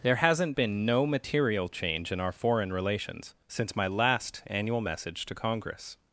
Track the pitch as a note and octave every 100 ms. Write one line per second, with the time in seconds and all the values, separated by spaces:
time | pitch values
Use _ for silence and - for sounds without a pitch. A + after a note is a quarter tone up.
0 | B2 B2 E3 E3 F3 C#3 A#2 G2+ A2 A#2+
1 | D3 C#3 - D3 C3 G#2 F2+ - F2+ D#2+
2 | E2+ F#2 F#2 - A#2 A#2 F#2+ F#2 F#2+ G2+
3 | - - - _ _ - A2+ - F#2+ G2
4 | B2 B2 - - - G2+ G#2+ A#2 G2+ D#2
5 | E2 E2 - - A2+ A2+ F2 D#2+ - -
6 | _